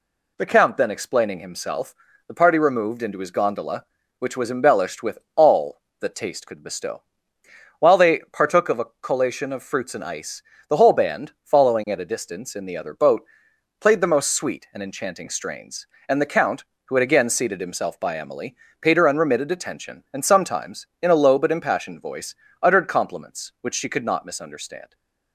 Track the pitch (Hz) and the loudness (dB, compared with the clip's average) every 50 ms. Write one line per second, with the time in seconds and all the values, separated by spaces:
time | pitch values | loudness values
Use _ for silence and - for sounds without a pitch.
0 | _ _ _ _ _ _ _ _ 185 - - 220 185 135 110 - 127 107 98 - | _ _ _ _ _ _ _ _ -6 2 4 4 4 4 2 0 -2 -2 -2 -10
1 | - _ - 123 113 104 95 85 95 92 87 - - 92 78 73 135 - _ _ | -8 _ 0 0 0 0 -4 -10 -12 -14 -14 -10 -8 -6 -6 -6 -6 -10 _ _
2 | _ _ _ _ _ - 120 - 170 175 160 156 151 143 127 117 104 107 120 117 | _ _ _ _ _ -20 0 4 4 4 4 4 2 2 0 0 -4 -4 -6 -6
3 | 117 101 95 92 95 90 - 113 104 101 101 92 80 71 90 127 _ _ _ _ | -8 -8 -8 -8 -10 -6 -4 -2 -2 -2 -2 -4 -8 -8 -8 -10 _ _ _ _
4 | _ _ _ _ 127 123 - 131 123 110 127 127 127 147 123 101 92 92 - - | _ _ _ _ -8 -6 -4 -6 -6 -4 -4 2 4 4 4 4 2 -2 -6 -8
5 | - 107 95 - _ _ _ - 156 143 107 85 73 73 - _ _ _ _ _ | -8 -8 -8 -8 _ _ _ 4 6 6 6 4 0 -4 -12 _ _ _ _ _
6 | 107 101 _ - 117 92 80 - - - 90 76 76 80 - - - - 55 - | -8 -8 _ -6 -10 -10 -10 -12 -16 -16 -20 -16 -14 -14 -12 -10 -8 -10 -10 -12
7 | _ _ _ _ _ _ _ _ _ _ - - - _ _ _ 151 165 190 180 | _ _ _ _ _ _ _ _ _ _ -20 -20 -20 _ _ _ 6 6 8 8
8 | 180 170 156 - - _ - - 151 147 - 175 - - 131 113 117 - _ _ | 8 6 4 2 -4 _ 0 0 0 2 2 0 2 2 -4 -4 -4 -8 _ _
9 | - - 143 127 127 127 117 - 143 135 135 123 - - - 135 120 - - 110 | -6 -4 0 0 0 -2 -2 -6 -8 -8 -8 -10 -8 -6 -6 -6 -6 -6 -10 -10
10 | 80 87 82 78 80 - - - _ _ _ _ _ _ 147 151 226 226 170 - | -10 -10 -10 -10 -12 -14 -16 -16 _ _ _ _ _ _ 4 6 6 6 6 4
11 | 107 82 78 90 139 - _ _ _ _ - 143 139 123 117 110 107 104 101 87 | 0 0 -2 -8 -12 -14 _ _ _ _ 4 6 6 6 2 0 -2 -4 -6 -6
12 | 90 85 113 110 - - 87 92 - - - 104 98 92 87 80 - 76 76 _ | -6 -8 -8 -8 -8 -12 -12 -14 -14 -12 -12 -12 -10 -10 -10 -10 -10 -12 -2 _
13 | 147 143 117 104 _ _ _ _ _ _ _ _ _ _ _ _ - 208 226 185 | 4 4 4 2 _ _ _ _ _ _ _ _ _ _ _ _ 2 2 4 4
14 | 185 175 160 143 131 - - - 160 135 82 - - _ _ 101 101 98 95 - | 2 2 2 0 0 -2 -4 -2 -4 -4 -6 -6 -14 _ _ -12 -12 -12 -10 -10
15 | 110 95 87 - 82 - - - - 90 76 58 53 - - - - _ _ _ | -10 -10 -10 -12 -14 -10 -10 -8 -8 -8 -10 -10 -16 -16 -16 -16 -18 _ _ _
16 | _ - 135 143 147 143 - 220 165 101 117 139 - _ _ _ _ _ 131 131 | _ -4 -2 -2 -2 0 2 0 0 0 -2 -6 -12 _ _ _ _ _ 0 0
17 | 127 127 156 143 120 120 - - 127 110 98 90 95 90 90 - 101 85 - _ | 2 4 4 2 2 2 -2 -2 -2 -4 -4 -6 -8 -10 -6 -6 -6 -6 -6 _
18 | - 90 80 80 76 69 69 69 87 135 _ _ _ _ _ _ - 160 165 - | -6 -6 -6 -6 -10 -12 -12 -12 -12 -12 _ _ _ _ _ _ 0 2 4 4
19 | 175 147 139 151 165 147 123 113 143 143 180 175 - - 82 73 - - - 175 | 4 2 2 2 0 0 0 0 0 -4 -8 -8 -8 -14 -12 -12 -14 -18 -18 -20
20 | _ _ - 139 - - 202 190 175 - - 76 58 - 104 - - _ _ _ | _ _ -12 -8 2 2 2 4 4 0 -6 -8 -8 -10 -16 -18 -20 _ _ _
21 | - 180 170 151 143 135 135 135 160 151 160 170 - 135 98 87 - - 87 76 | 2 2 4 6 6 6 6 4 2 0 -2 -2 -2 -2 -2 -2 -4 -10 -16 -12
22 | 82 76 71 78 - - - _ _ _ _ _ - 180 180 190 160 - - 131 | -12 -12 -10 -10 -12 -14 -18 _ _ _ _ _ 2 4 4 4 2 2 -2 -2
23 | 104 - 90 82 73 - _ - - - _ _ - 123 - - - 120 - - | -2 -2 -8 -14 -16 -16 _ -16 -16 -16 _ _ -10 -8 -6 -6 -8 -6 -6 -6
24 | 120 113 95 80 - 90 - - 87 76 71 73 - - - - - _ _ _ | -4 -2 -4 -4 -6 -10 -14 -14 -14 -16 -16 -16 -16 -16 -16 -20 -20 _ _ _
25 | _ _ _ _ _ _ | _ _ _ _ _ _